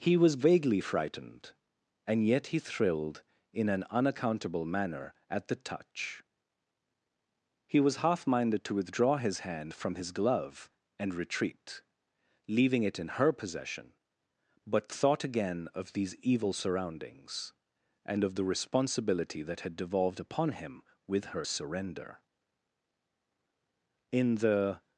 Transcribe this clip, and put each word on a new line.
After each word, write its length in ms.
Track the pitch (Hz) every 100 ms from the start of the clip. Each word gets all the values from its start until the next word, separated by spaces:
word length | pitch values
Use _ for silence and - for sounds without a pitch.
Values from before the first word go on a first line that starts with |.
He 160 | 180 175
was 160 | 170
vaguely 480 | 139 147 180 143 98
frightened, 680 | - 90 76 - 60 58 - _ _ _ _ _ -
and 180 | 113
yet 220 | 107 131 -
he 100 | 160
thrilled 640 | - - 104 78 78 73 _ _ _
in 160 | 110 107
an 140 | 98 92
unaccountable 760 | 113 135 - 123 110 95 85
manner 480 | 82 95 98 73 67 _ _
at 180 | 98 -
the 80 |
touch. 680 | - - - - - - - _ _ _ _ _ _ _ _ _ _ _ _ _ _ _
He 120 | 147
was 220 | 139 131
half 240 | 160 175
minded 380 | - 123 120 107
to 100 | -
withdraw 440 | 101 90 - 120 147
his 240 | 117 92
hand 340 | 95 80 78
from 180 | - 98
his 180 | 90 87
glove 600 | 90 110 117 69 - - _ _ -
and 160 | 101
retreat, 680 | 87 85 - 104 - - - _ _ _ _ _ _ -
leaving 340 | 107 127 127
it 160 | 104 -
in 220 | 82 -
her 120 | 143
possession, 600 | - 101 80 65 - 60 _ _ _ _ _ _ _
but 260 | - 107 -
thought 320 | - 139 147
again 460 | 139 117 95 87 82
of 180 | - 95
these 220 | 104 95 -
evil 280 | 123 123 104
surroundings, 1000 | 92 101 90 90 78 62 65 67 - - _ _ _ _ _
and 200 | - 104
of 100 | 101
the 200 | 95 95
responsibility 880 | 90 - 131 131 - 107 90 82 78
that 160 | 76 85
had 160 | 92
devolved 440 | 82 90 95 92 95
upon 340 | 90 - 160
him 280 | 107 - 131 _ _
with 200 | - 98
her 200 | - 87
surrender. 800 | 73 - 73 87 98 80 - - _ _ _ _ _ _ _ _ _ _ _ _ _ _ _ _ _ _ _
In 220 | 127 123 113
the 420 | 110 101 98 95 _